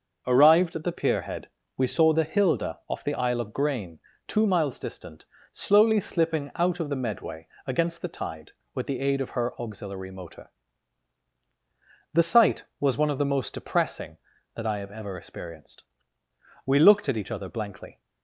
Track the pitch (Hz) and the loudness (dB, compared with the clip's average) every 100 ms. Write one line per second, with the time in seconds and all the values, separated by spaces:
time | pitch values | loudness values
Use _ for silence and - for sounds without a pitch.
0 | _ _ - 127 151 165 180 - - - | _ _ 2 6 8 6 2 -2 -4 -2
1 | 139 104 98 87 - _ _ - 127 - | 0 0 -2 -8 -8 _ _ -2 -2 4
2 | 160 156 151 202 196 117 90 - _ - | 4 4 0 2 2 2 -4 -8 _ -4
3 | - 143 123 123 110 120 147 131 90 82 | -2 -2 -2 -2 -4 -2 -2 -2 -8 -14
4 | _ _ - 214 214 180 147 - 123 - | _ _ -2 0 2 2 0 -4 -8 -8
5 | 87 78 - _ _ - - 208 226 220 | -12 -14 -20 _ _ -10 4 6 6 4
6 | - - 160 156 143 - 180 170 147 135 | 0 0 2 0 -4 -2 -2 0 -2 -2
7 | 123 98 87 80 - - - 127 165 - | -2 -4 -6 -8 -14 -12 -4 0 -2 -4
8 | - - 90 80 78 _ _ - 123 131 | -8 -4 -6 -6 -14 _ _ -6 -4 -2
9 | 139 139 127 - 120 - 117 104 101 98 | 0 0 -2 -2 -4 -4 -8 -6 -8 -6
10 | 95 95 87 - - _ _ _ _ _ | -8 -8 -10 -12 -18 _ _ _ _ _
11 | _ _ _ _ _ _ _ _ _ _ | _ _ _ _ _ _ _ _ _ _
12 | _ 160 165 233 180 110 - _ 143 120 | _ 2 4 6 4 0 -10 _ -2 2
13 | 151 139 139 139 - - - 175 165 - | 0 0 0 0 -2 -10 -2 -2 0 -6
14 | 80 82 _ _ _ - 110 104 98 107 | -10 -14 _ _ _ -6 -4 -4 -6 -8
15 | 101 90 - 104 87 80 71 - _ _ | -8 -8 -8 -10 -10 -10 -14 -16 _ _
16 | _ _ _ _ _ - - 139 175 202 | _ _ _ _ _ -12 0 6 6 6
17 | - 113 98 101 95 113 104 95 87 - | 0 -4 -4 -6 -6 -6 -6 -8 -14 -16
18 | _ _ | _ _